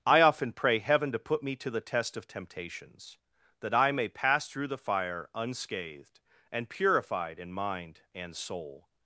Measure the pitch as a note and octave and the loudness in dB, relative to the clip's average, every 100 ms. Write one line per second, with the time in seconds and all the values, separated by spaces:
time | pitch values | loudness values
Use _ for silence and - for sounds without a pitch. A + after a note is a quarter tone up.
0 | - D3+ D#3+ - B2+ - C3 A2+ G#2 D3+ | 8 8 8 6 -6 2 2 2 4 2
1 | C#3+ A2+ - D3 C#3 C3 C3+ A2+ - B2 | 2 -4 -2 -2 -2 -6 -4 -4 -2 -2
2 | A2+ - - G2+ F2+ - F2 - - F#2+ | -2 -8 -10 -12 -10 -10 -10 -12 -16 -20
3 | - - _ _ _ _ A2 A#2 C#3 C#3 | -20 -20 _ _ _ _ 0 4 4 2
4 | A2 - C3+ D3 - C#3 C#3+ C3+ - G2 | -2 0 2 2 0 -8 -6 -6 -2 -2
5 | F2+ F2 D2+ A2+ A#2 B2+ - G2+ E2 D2 | -2 -6 -8 -6 -6 -6 -6 -6 -6 -12
6 | C#2 _ _ _ _ A#2+ A#2 - G3 D#3 | -20 _ _ _ _ -8 -8 0 4 4
7 | - G2 E2 D#2+ F2+ F#2 G2+ F#2 E2 D2+ | 2 -4 -4 -8 -8 -4 -4 -4 -8 -18
8 | _ F#2 F2 D#2+ - F#2 D2+ C#2 _ _ | _ -12 -10 -10 -8 -8 -8 -14 _ _